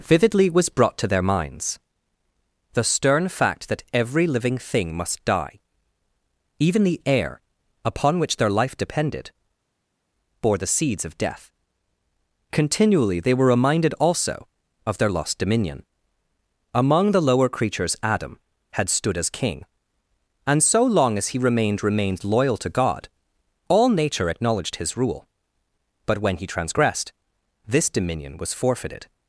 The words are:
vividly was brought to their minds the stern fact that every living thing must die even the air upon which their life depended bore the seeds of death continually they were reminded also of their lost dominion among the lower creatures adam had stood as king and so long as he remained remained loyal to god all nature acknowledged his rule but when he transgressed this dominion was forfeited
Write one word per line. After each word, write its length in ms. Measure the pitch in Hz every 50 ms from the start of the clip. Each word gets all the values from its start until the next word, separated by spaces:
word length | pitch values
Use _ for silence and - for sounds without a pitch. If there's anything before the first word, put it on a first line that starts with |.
vividly 480 | - - 160 165 220 226 - 196 196 185
was 200 | 165 180 175 -
brought 280 | _ - 120 - -
to 100 | - -
their 140 | 98 98 92
minds 580 | 92 95 98 90 78 69 - - - - - - _ _ _ _ _ _ _ _ _ _ _ _ _ _ _ _ _ _ -
the 100 | 123 110
stern 420 | - - - - 135 139 156 180
fact 400 | 185 - - 131 101 87 _ -
that 160 | - 110 - _ _ -
every 320 | 120 117 117 135 160 175
living 320 | 170 135 120 117 123 127
thing 380 | 120 - - - 120 90 82 80
must 280 | 85 87 - - - _
die 340 | - 101 87 73 - - - _ _ _ _ _ _ _ _ _ _ _ _ _ _ _ _ _ _ _
even 280 | _ 147 170 180 220 208
the 160 | 185 170 - _
air 360 | 139 139 120 85 67 62 - _ _ _ _ _ _ _ _ _
upon 340 | 113 - - - 143 165
which 200 | 180 160 - -
their 120 | - 120 107
life 280 | 98 107 123 127 -
depended 540 | - 190 - - 151 156 147 - - - - _ _ _ _ _ _ _ _ _ _ _ _ _ _ _ _ _ _ _ _ _ _ -
bore 160 | 113 104 90
the 80 | 95
seeds 380 | - - - 165 143 104 82 -
of 120 | 80 -
death 320 | - 107 85 - - - _ _ _ _ _ _ _ _ _ _ _ _ _ _ _ _ _ _ _ _ _
continually 680 | - 160 151 147 - - 214 214 202 160 120 98 90 87
they 140 | 82 127 127
were 140 | 127 131
reminded 480 | 127 120 120 127 139 151 170 160 156 -
also 520 | _ 147 170 170 - - - - - - _ _ _ _ _ _ _ _
of 140 | 110 98 -
their 100 | 117 104
lost 300 | 92 82 76 - - -
dominion 460 | 92 92 110 117 104 80 69 - _ _ _ _ _ _ _ _ _ _ _ _ _ _ _ _ _ _ -
among 380 | 120 127 139 151 165 196 208 196
the 80 | 190
lower 280 | 160 135 127 131 131 123
creatures 480 | - - 120 104 - - 92 82 - - -
adam 340 | 110 107 92 73 64 - _ _ _ _ _ _ _ -
had 180 | - 101 95
stood 260 | - - - 110 87
as 140 | 85 82 -
king 320 | - - 135 113 76 64 - _ _ _ _ _ _ _ _ _ _ _ _ _ _ _ _
and 160 | 135 143 151 -
so 200 | - - 226 247
long 340 | 269 220 170 135 120 107
as 120 | 101 - -
he 100 | - 127
remained 440 | 127 127 120 117 110 104 104 98 -
remained 420 | 104 104 107 101 95 95 - -
loyal 320 | 101 107 120 135 139 113
to 120 | - - 95
god 400 | - 127 131 117 82 - - - _ _ _ _ _ _ _ _ _ _ _ _
all 200 | 175 208 240 262
nature 400 | 226 170 151 147 - - 95 85
acknowledged 460 | 82 - 120 117 113 98 80 - -
his 220 | - 87 80 -
rule 300 | 117 131 117 78 69 - _ _ _ _ _ _ _ _ _ _ _ _ _ _ _ _
but 140 | - 107 104
when 180 | 104 101 92
he 100 | 87 98
transgressed 640 | 87 - 90 82 82 - - 151 123 - - - - _ _ _ _ _ _ _ _ _ _ _
this 220 | 104 113 151 165 -
dominion 480 | - 117 92 85 82 78 71 69 71
was 160 | 80 - - -
forfeited 540 | - - 127 123 - - - - - - _ _ _ _